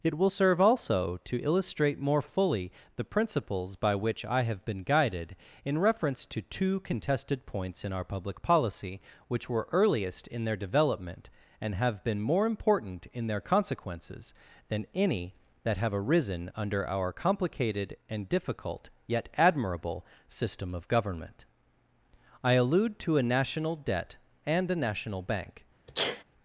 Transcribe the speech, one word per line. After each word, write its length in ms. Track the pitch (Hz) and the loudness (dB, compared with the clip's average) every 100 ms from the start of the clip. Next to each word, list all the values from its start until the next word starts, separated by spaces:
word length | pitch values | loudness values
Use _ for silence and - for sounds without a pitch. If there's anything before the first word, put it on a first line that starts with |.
It 140 | 160 151 | -2 2
will 120 | 190 | 2
serve 340 | - 190 170 | 4 4 6
also 560 | 202 247 - 98 90 90 | 6 4 2 2 2 -4
to 180 | - 120 | -4 -2
illustrate 560 | 139 180 185 - 147 139 | 0 0 0 0 0 2
more 220 | 139 147 | 0 0
fully 500 | - - 196 110 90 - - | 0 0 2 0 -4 -12 -14
the 80 | - | -8
principles 720 | 117 208 226 143 - 95 92 | -2 0 0 -2 -2 -4 -4
by 200 | 101 107 | 0 0
which 300 | 101 110 107 | 2 0 -2
I 180 | 110 127 | -2 0
have 200 | 117 101 | 0 -2
been 200 | - 98 | -4 -6
guided 520 | 92 147 131 92 82 - - - | 0 2 2 -2 -8 -12 -20 -10
in 120 | 139 151 | -4 2
reference 480 | 202 226 151 127 - | 2 2 -2 -4 -6
to 140 | 113 | -8
two 380 | - - 190 190 | -6 -2 0 0
contested 640 | - 113 - 135 - 135 | -2 -4 -2 -2 -2 -4
points 380 | - 101 92 - | -4 -6 -6 -6
in 100 | 101 | -4
our 120 | 95 | -4
public 360 | 90 98 92 - | -4 -4 -6 -6
policy 600 | - 170 113 - 92 95 - - _ | 2 4 4 -2 -10 -10 -16 -20 _
which 220 | 120 - | -4 0
were 180 | 117 - | -2 0
earliest 540 | 175 208 131 92 - - | 2 4 2 -2 -6 -8
in 160 | 120 | -4
their 100 | 110 | -2
development 760 | 101 95 131 151 107 90 - - - _ _ | -2 0 2 2 0 -6 -10 -16 -20 _ _
and 160 | 110 | -6
have 280 | 92 123 104 | 0 0 0
been 160 | 120 104 | -2 -2
more 260 | 107 175 226 | 0 2 0
important 600 | 214 - 196 107 90 - | 0 2 2 0 -10 -10
in 140 | 123 113 | -6 -2
their 140 | 104 | -4
consequences 920 | - 196 - - 101 85 - - - - - - _ | 2 2 2 -6 -6 -10 -10 -12 -14 -18 -20 -20 _
than 180 | 107 - | -4 -4
any 400 | 180 196 101 87 _ _ _ | 0 0 0 -4 _ _ _
that 120 | 113 98 | -4 0
have 160 | 113 | 0
arisen 560 | 101 104 170 113 87 87 | 0 2 2 2 -4 -6
under 320 | - 104 98 80 | -4 -2 -2 0
our 240 | 98 92 | -2 -2
complicated 840 | - 175 202 180 - 117 101 98 - _ | 0 -2 0 -2 -2 -2 -2 -6 -10 _
and 200 | 107 98 | -6 0
difficult, 640 | 180 - - 90 87 - - - | -2 0 -6 -6 -8 -12 -20 -4
yet 200 | 117 - - | -4 -2 4
admirable, 680 | 170 156 101 87 85 85 - - _ | 4 4 -2 -2 -4 -6 -10 -20 _
system 440 | - 113 - 92 | -4 -4 -4 -6
of 140 | 90 - | -6 0
government. 580 | 120 104 85 78 - - _ _ _ _ _ _ - _ - | 0 0 -6 -10 -16 -20 _ _ _ _ _ _ -20 _ -4
I 80 | 127 | 4
allude 440 | 127 123 170 233 214 | 4 6 4 2 0
to 180 | - 156 | 2 4
a 60 | |
national 520 | 120 127 131 - 156 | 4 2 2 -2 -2
debt 400 | 160 131 90 87 - _ _ | -4 -2 -2 -2 -14 _ _
and 260 | - 165 180 | -2 0 0
a 60 | 175 | 0
national 460 | 120 101 120 98 | 0 -2 -4 -6
bank. 420 | 92 98 82 - _ _ - - - - - _ | -4 -4 -6 -16 _ _ -6 0 0 -2 -16 _